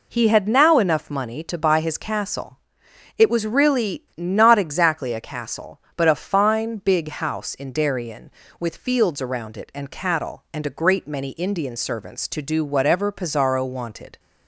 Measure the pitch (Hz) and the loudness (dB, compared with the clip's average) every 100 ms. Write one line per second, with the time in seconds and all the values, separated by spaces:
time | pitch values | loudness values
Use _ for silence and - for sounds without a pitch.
0 | _ 240 226 214 190 247 320 302 190 156 | _ 2 4 4 4 4 6 6 4 0
1 | - 143 117 123 165 160 156 156 160 151 | -2 -6 -4 -8 -8 -2 2 2 0 -6
2 | - 214 196 - - - _ _ _ - | -4 -4 -4 -6 -10 -16 _ _ _ -20
3 | - - 226 226 214 247 294 269 214 180 | -20 4 4 4 0 2 4 2 -2 -4
4 | _ - 175 196 226 220 165 147 170 151 | _ -6 -2 4 6 6 4 2 2 0
5 | 127 113 - 131 117 - - - _ - | -4 -6 -8 -12 -10 -12 -12 -18 _ 0
6 | 165 151 - 196 208 220 226 220 - 185 | 2 2 0 2 2 2 -4 -4 0 0
7 | 151 - 156 104 - - 135 127 151 131 | -2 -6 -6 -6 -10 -10 -8 -2 0 -2
8 | 117 113 123 _ - _ 170 - - 254 | -6 -12 -18 _ -20 _ -6 -4 -2 2
9 | 196 143 131 127 110 107 - 143 135 - | 2 0 -4 -4 -6 -12 -10 -10 -10 -6
10 | 190 165 78 67 _ 151 147 - 165 190 | -4 -2 -4 -10 _ -6 -6 0 2 2
11 | - 143 139 - 185 185 139 117 - 117 | -2 -6 -6 -4 -4 -2 -4 -6 -6 -6
12 | 95 - - 156 143 160 147 139 139 175 | -6 -12 -8 -8 -2 -2 0 0 2 2
13 | 202 202 165 147 135 131 131 127 120 - | 0 -4 -4 0 2 0 -2 -6 -8 -10
14 | - - _ _ | -18 -20 _ _